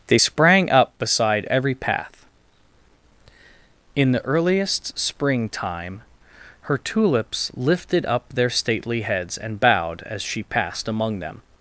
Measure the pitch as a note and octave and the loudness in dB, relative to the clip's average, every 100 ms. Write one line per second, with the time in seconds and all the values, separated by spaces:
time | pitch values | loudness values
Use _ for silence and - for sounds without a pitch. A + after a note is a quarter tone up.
0 | - A#2+ - - D#3+ F#3+ F3+ C3 A#2 _ | 4 2 4 4 6 6 6 4 4 _
1 | A2+ - A2 G#2+ - C3 C3+ B2+ - - | -4 0 2 0 0 -2 0 -4 -4 -4
2 | - - - _ _ _ _ _ _ _ | -6 -18 -20 _ _ _ _ _ _ _
3 | _ _ - _ - - _ _ _ - | _ _ -20 _ -20 -20 _ _ _ 2
4 | C3+ B2 - D#3 E3+ F#3+ G3 - - - | 2 2 0 0 2 0 0 -4 -8 -8
5 | - - C#3+ B2+ A2 - G2 E2+ F2 G2 | -8 -2 0 0 -2 -4 -6 -6 -10 -12
6 | - _ - - - - - C#3 - A3 | -16 _ -20 -20 -20 -18 -4 -4 -2 0
7 | G#3+ A#2+ - - - - B2+ F3 - F3+ | 2 2 0 -6 -8 -2 0 0 0 -2
8 | A#2 A#2+ - B2 B2 - - A2+ A2+ A#2 | 0 -4 -4 -2 0 0 -2 -2 -2 -4
9 | G2+ F#2+ F2+ - A2 G#2 B2 G2 E2 E2 | -2 -4 -4 -8 -8 2 4 4 0 -8
10 | - G#2 - A3 G3+ A#2+ F2 - - A2 | -10 -10 -6 -8 -4 -4 -4 -6 -6 -2
11 | A2+ G2+ D#2 A2 _ _ | -2 -2 -8 -12 _ _